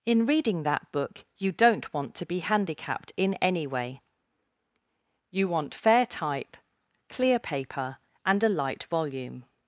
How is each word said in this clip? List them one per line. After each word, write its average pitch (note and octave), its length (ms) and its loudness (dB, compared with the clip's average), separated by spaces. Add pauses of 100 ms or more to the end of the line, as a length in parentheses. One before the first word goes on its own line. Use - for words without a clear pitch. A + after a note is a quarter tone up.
In A3+ 220 4
reading A#3 380 2
that D3 320 -2
book - 320 -6 (120)
you F#3+ 140 0
don't A3 420 4
want C#3 220 -4
to - 100 -6
be F3+ 140 -4
handicapped E3 800 -2
in F#3+ 180 0
any E3 320 0
way. B2+ 340 -6 (1300)
You F#3+ 200 0
want D#3+ 260 -2
fair A#3 300 4
type, - 500 -6 (540)
clear B3+ 280 2
paper, C3+ 600 -6 (280)
and G3 160 4
a A3 80 4
light D3 360 -2
volume. C3 580 -4 (240)